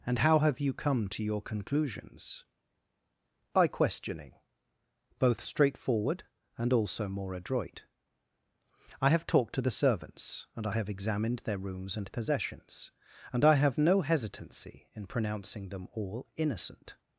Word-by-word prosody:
"And 125 -1 0
how 155 +5 +7
have 150 -2 +3
you 140 -2 +1
come 130 -8 0
to 105 +2 -3
your 105 0 -2
conclusions?" 130 +5 -4 1.1
"By - - +7
questioning, - - -1 0.9
both 120 -3 +4
straightforward 130 -6 +1 0.3
and 120 +2 +1
also 110 -2 +1
more 95 -1 -5
adroit. 90 -1 -4 1.2
I 135 - +5
have 165 +2 +3
talked 115 -3 +3
to 130 - +1
the 130 - +1
servants, 110 - 0
and 110 - -6
I 105 - -1
have 110 -1 -1
examined 110 +4 -1
their 105 -3 -3
rooms 95 0 -5
and 100 -3 -6
possessions, 115 -2 -3 0.4
and 125 +4 +1
I 155 0 +10
have 140 -2 +3
no 180 +6 +5
hesitancy 140 - -2
in 105 -2 -9
pronouncing 105 -4 -3
them 95 -1 -8
all 110 +3 -6
innocent." 150 - -2
115 Hz, 140 wpm, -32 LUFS, 100-135 Hz, 1.2 s, I